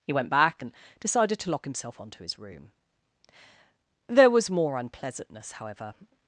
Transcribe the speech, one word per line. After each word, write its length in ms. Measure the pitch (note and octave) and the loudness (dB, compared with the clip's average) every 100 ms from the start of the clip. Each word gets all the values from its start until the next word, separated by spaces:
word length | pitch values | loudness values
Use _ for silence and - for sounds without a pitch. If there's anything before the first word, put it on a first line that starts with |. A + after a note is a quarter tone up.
He 80 | - | -2
went 180 | C#3 B2 | -4 0
back 340 | C3+ D#3+ - | 2 2 0
and 100 | A#2+ - - _ | -16 -16 -20 _
decided 380 | G#3 B3 G#3+ G#3+ | -2 0 2 0
to 100 | F#3 | -4
lock 160 | D3+ | -4
himself 360 | C#3+ C3 A#2+ - | -4 -10 -12 -14
onto 220 | G#2+ - | -18 -14
his 160 | F2 - | -14 -12
room. 320 | G#2 D#2+ D2+ _ _ _ _ _ _ _ - _ _ _ _ _ - | -14 -18 -20 _ _ _ _ _ _ _ -20 _ _ _ _ _ 2
There 220 | A#3+ B3+ | 6 8
was 200 | A#3+ G#3 | 6 2
more 280 | F3+ D#3 C3 | 0 0 -2
unpleasantness, 760 | A#2+ - C3+ - - A2 - | -8 -10 -10 -10 -14 -16 -18
however. 420 | - A2 G2+ G#2+ - G#3 _ | -14 -14 -12 -16 -16 -20 _